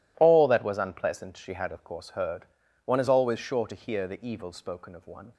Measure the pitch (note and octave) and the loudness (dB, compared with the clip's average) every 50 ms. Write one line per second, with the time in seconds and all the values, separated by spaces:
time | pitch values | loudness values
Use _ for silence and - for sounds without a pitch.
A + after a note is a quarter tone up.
0 | _ _ _ - D#3+ E3 E3 D#3+ D3+ C3 B2 A2+ A2+ G#2+ G2 G2+ G2 F#2 F2 - | _ _ _ 4 6 8 8 8 6 6 4 2 2 -2 -2 -2 -4 -6 -6 -4
1 | - E2+ D2+ - F#2 F#2+ F2 - - - F#2 F2 F#2 F2 E2+ D#2+ _ - E2+ E2 | -4 -4 -4 -4 -12 -16 -16 -16 -14 -12 -10 -8 -8 -10 -10 -12 _ -14 -14 -14
2 | - - - - F#2 E2 E2+ F2+ - _ _ _ _ _ _ _ _ - B2 C3+ | -14 -12 -6 -6 -6 -6 -6 -10 -14 _ _ _ _ _ _ _ _ -2 0 0
3 | B2+ C3 C3 C3 C3 A#2+ A#2 A2 - - C#3 B2 A2 G2+ G#2 - - - A2 G2+ | 2 4 2 4 2 0 -4 -6 -6 -6 -4 -4 -4 -6 -10 -14 -10 -6 -6 -6
4 | F#2+ F#2 F#2+ - A#2 B2 A2 F#2+ F#2 F2+ F2 - _ - F2 F2 - - F2+ E2 | -6 -6 -10 -12 -10 -10 -10 -10 -12 -14 -16 -14 _ -12 -12 -12 -14 -18 -20 -20
5 | _ E2+ F2 F2 G2 A#2 A#2 | _ -18 -20 -18 -20 -20 _